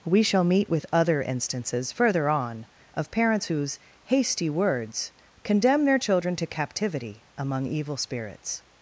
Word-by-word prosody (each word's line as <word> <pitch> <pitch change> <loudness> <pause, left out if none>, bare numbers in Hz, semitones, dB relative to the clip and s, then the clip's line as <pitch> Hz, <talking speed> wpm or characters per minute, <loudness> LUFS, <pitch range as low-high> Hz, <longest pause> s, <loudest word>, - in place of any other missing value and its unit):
We 195 +6 +5
shall 195 -3 +4
meet 190 +4 +3
with 165 -3 0
other 165 -2 +3
instances 125 -1 -3
further 205 -11 +2
on 120 -7 -2 0.3
of 160 - -4
parents 225 -2 +2
whose 145 -4 -3 0.3
"hasty 250 - +2
words" 145 - -1 0.3
condemn 255 +8 +4
their 270 -1 +5
children 180 -7 +1
to 165 - -2
captivity 145 - -5
among 135 -1 -3
evil 150 0 -4
spirits. 115 -5 -5
160 Hz, 145 wpm, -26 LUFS, 130-205 Hz, 0.3 s, We